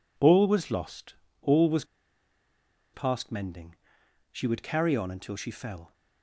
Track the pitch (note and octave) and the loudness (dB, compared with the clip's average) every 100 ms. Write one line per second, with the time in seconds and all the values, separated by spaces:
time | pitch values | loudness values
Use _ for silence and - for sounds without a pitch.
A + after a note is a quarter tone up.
0 | _ _ C#3+ F#3 G3+ G3+ - G2 E2 - | _ _ 6 6 6 2 -2 -6 -6 -14
1 | - - _ _ - D3+ E3 D#3 - _ | -20 -20 _ _ 2 4 4 2 -4 _
2 | _ _ _ _ _ _ _ _ _ - | _ _ _ _ _ _ _ _ _ -6
3 | C3+ B2 - G#2+ F#2+ F2 E2+ - _ _ | -4 -4 -6 -6 -6 -10 -16 -20 _ _
4 | _ _ _ - A#2+ A2+ - D#3 E3+ B2+ | _ _ _ -6 -2 -2 -2 -2 0 0
5 | F#2 F#2 - G2+ - - A#2 F2+ E2 _ | -2 -8 -10 -8 -10 -10 -10 -12 -14 _
6 | _ _ | _ _